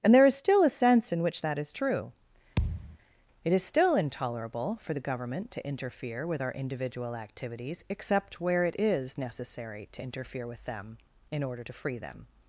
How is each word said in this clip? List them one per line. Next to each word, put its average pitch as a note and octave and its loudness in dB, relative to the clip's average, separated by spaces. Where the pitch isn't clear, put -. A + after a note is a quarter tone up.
And A3 10
there C4+ 12
is C4 8
still G4 6
a D#4 6
sense B3 6
in E3+ 0
which E3 0
that D3+ -2
is D3 -4
true. C#3+ -2
It E3 2
is F#3 4
still E4+ 4
intolerable B2+ -4
for - -6
the C#3+ -2
government C3 -6
to - -8
interfere B2+ -8
with D#3 -4
our B2+ -4
individual B2+ -6
activities A#2 -8
except - -2
where F3 0
it E3+ -2
is D#3+ -2
necessary A2+ -6
to - -8
interfere B2+ -8
with A#2+ -14
them A2+ -8
in D3 -4
order B2 -6
to B2 -12
free B2+ -6
them. F2+ -14